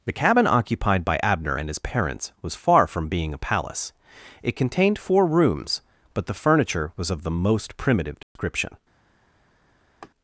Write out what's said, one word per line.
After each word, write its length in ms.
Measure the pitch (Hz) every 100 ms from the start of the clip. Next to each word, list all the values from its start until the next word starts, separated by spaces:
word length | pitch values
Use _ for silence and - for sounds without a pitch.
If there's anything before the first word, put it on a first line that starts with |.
The 80 | -
cabin 340 | - 156 240 233
occupied 580 | 120 - 113 107 95
by 140 | 85 80
Abner 360 | 104 92 76 67
and 120 | 76
his 100 | 76
parents 540 | - 127 82 58 - _
was 140 | 85 -
far 320 | - 170 87
from 220 | 87 80
being 240 | 90 80
a 40 | 71
palace. 540 | - 98 69 - - _ _ - - -
It 140 | - -
contained 420 | 127 - 196 208
four 280 | - 185 180
rooms, 560 | 160 147 76 - - _ _ _
but 120 | - 95
the 80 |
furniture 600 | 101 156 156 117 85 78 -
was 140 | 85
of 140 | 85
the 80 | 80
most 440 | 85 95 110 - -
primitive 420 | - 110 73 71
description. 640 | - - - - - - _ _ _ _ _ _ _ _ _ _ _ _ - _